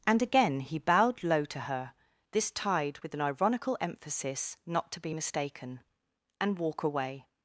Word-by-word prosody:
And 220 +2 +6
again 245 - +5
he 155 +4 -5
bowed 195 +11 +5
low 160 -3 +3
to - - -8
her, 130 -2 -5 0.4
this 215 +1 +2
tide 170 -9 0
with 160 -2 -9
an 150 - -4
ironical 215 - +1
emphasis 145 -5 -3
not 170 0 -2
to 175 - -6
be 160 -1 -5
mistaken, 140 -5 -4 0.6
and 200 -1 +1
walk 160 -1 -3
away. 135 -3 -2
160 Hz, 160 wpm, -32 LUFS, 140-200 Hz, 0.6 s, And